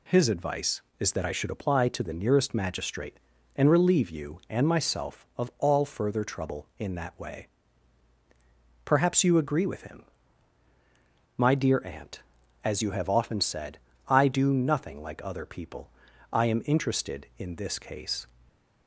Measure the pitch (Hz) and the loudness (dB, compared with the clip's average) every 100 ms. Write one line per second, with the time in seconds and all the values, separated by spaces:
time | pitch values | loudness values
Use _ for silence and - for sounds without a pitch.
0 | - 185 127 90 82 - - - _ _ | 6 4 4 0 -4 -4 -4 -6 _ _
1 | 101 - 87 - 90 - - 139 123 - | -2 0 -2 -4 -6 -4 0 2 2 0
2 | 92 82 104 139 - 110 92 90 - - | -6 -2 4 4 4 -2 -2 -4 -8 -8
3 | 73 _ _ _ _ - 139 170 180 180 | -10 _ _ _ _ 2 6 6 6 4
4 | 95 78 73 82 _ 113 147 165 - - | 0 -6 -10 -12 _ 0 2 2 -2 -4
5 | 71 - _ - 123 _ 147 143 143 - | -6 -10 _ -8 -8 _ 2 2 0 -2
6 | 107 104 104 - 80 76 - _ 101 87 | -2 -2 -4 -6 -8 -8 -12 _ -6 -6
7 | 85 - 76 69 - _ _ _ _ _ | -8 -10 -12 -12 -16 _ _ _ _ _
8 | _ _ _ _ _ _ _ _ - 143 | _ _ _ _ _ _ _ _ 2 4
9 | 170 - 180 170 139 147 190 - - - | 4 4 4 4 2 -2 -2 -6 -12 -18
10 | - _ _ _ _ _ _ _ _ _ | -20 _ _ _ _ _ _ _ _ _
11 | _ _ _ - 123 139 131 131 92 80 | _ _ _ 2 2 4 4 2 0 -14
12 | 73 - _ _ _ _ 110 101 107 95 | -16 -20 _ _ _ _ -4 -2 -2 -2
13 | 90 107 113 107 - 78 76 - _ _ | 2 0 0 -4 -4 -6 -10 -12 _ _
14 | - 131 143 135 139 135 127 151 - 78 | 2 4 4 4 2 2 2 0 -2 -12
15 | 78 76 95 87 78 - 82 69 69 _ | -12 -10 -8 -8 -8 -10 -10 -12 -14 _
16 | - _ - 117 117 113 - 156 - - | -20 _ -4 0 2 0 2 0 0 -4
17 | - 71 - _ 90 82 98 - - 78 | -6 -8 -12 _ -8 -6 -6 -8 -10 -12
18 | - - - _ _ _ _ _ | -8 -8 -10 _ _ _ _ _